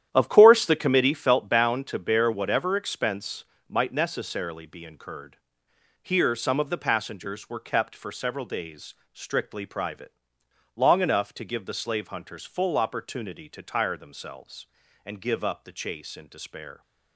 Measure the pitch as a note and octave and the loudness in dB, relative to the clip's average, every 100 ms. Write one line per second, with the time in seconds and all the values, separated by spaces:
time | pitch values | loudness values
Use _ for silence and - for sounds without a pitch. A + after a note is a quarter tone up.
0 | _ C3+ C3 - A3 A3+ - D#3 C#3 C3 | _ 0 6 12 12 10 4 2 4 4
1 | C3 D3+ C3+ B2+ G#2 A#2 A#2 B2 C3+ A2 | 2 0 4 2 4 2 2 0 -4 -6
2 | F2+ A2+ A#2 G2+ G2 A#2+ F3+ G3 - - | 0 2 2 0 0 0 0 -4 -6 -4
3 | A2+ G2+ - - - _ _ A2 C3 C#3 | -4 -4 -10 -14 -16 _ _ -2 -2 -2
4 | E3 - A2 G#2 F2 E2 D#2+ F2 E2 D2+ | -4 -6 -8 -6 -6 -8 -14 -16 -16 -16
5 | - D#2 C#2+ _ _ _ _ _ _ _ | -14 -14 -16 _ _ _ _ _ _ _
6 | - F#3 C#3 A#2 - C#3 C#3+ E3+ C#3 A2+ | -2 2 2 2 0 0 -2 -2 0 0
7 | - G2 G2 G#2 - A#2 - A#2+ A2+ - | -2 -10 -10 -10 -10 -12 -2 -2 -2 -8
8 | G#2 - B2 C3 A2 G#2 E2 D2+ - - | -12 -6 -6 -6 -6 -6 -8 -14 -20 -20
9 | _ - - C3+ - G#2+ G2 G2+ F2 D2+ | _ -18 -4 -4 -4 -10 -8 -6 -6 -8
10 | - _ _ _ _ _ _ - C3 F#3 | -16 _ _ _ _ _ _ 2 4 4
11 | F3 G#2 G#2 - G2 A2+ G2 G2+ A#2 A2 | 4 2 0 -10 -8 -8 -6 -8 -4 -4
12 | G2 F#2 F2 E2+ - - F#3 C#3 A2 A#2+ | -6 -12 -12 -16 -10 -4 0 0 -2 -4
13 | - B2+ G#2 E2 D2+ - - A#2+ G#2 E2+ | -8 -10 -8 -12 -16 -18 -6 -2 -2 -4
14 | D2 - D#2 C2+ - - - _ _ _ | -12 -14 -14 -14 -18 -20 -20 _ _ _
15 | - G#2 A2+ A2 G2+ F2 - F2 G#2 D#2 | -16 -10 -4 -2 -2 -6 -12 -10 -10 -10
16 | - - D2+ D2+ - D#2+ D2+ - _ _ | -12 -16 -18 -18 -16 -14 -16 -18 _ _
17 | _ | _